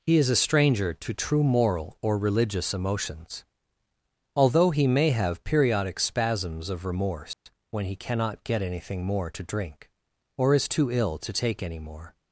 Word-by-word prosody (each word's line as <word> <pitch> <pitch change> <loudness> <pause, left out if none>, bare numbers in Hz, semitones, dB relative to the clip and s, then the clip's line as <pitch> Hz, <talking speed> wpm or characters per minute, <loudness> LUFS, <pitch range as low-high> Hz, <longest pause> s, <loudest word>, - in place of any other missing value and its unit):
He 165 0 +4
is 140 -4 +4
a - - +3
stranger 125 - +4
to - - -7
true 150 0 +1
moral 115 - +1
or 105 -1 0
religious 105 -2 0
emotions, 95 -4 -5 0.9
although 160 +7 +5
he 145 -3 +2
may 140 +5 +4
have 90 -9 -2
periodic 115 - +1
spasms 95 -8 -1
of 95 -1 -6
remorse 90 -4 -5 0.2
when 105 -2 -4
he 95 +1 -6
cannot 115 -1 -4
get 115 -2 -1
anything 90 0 -6
more 95 -2 -2
to 90 - -10
drink, 90 -5 -7 0.5
or 135 +2 +4
is 140 -1 +3
too 140 -6 +1
ill 110 -11 0
to 110 - -8
take 115 -2 -1
any 85 -2 -7
more. 80 +1 -14
105 Hz, 165 wpm, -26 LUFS, 90-125 Hz, 0.9 s, although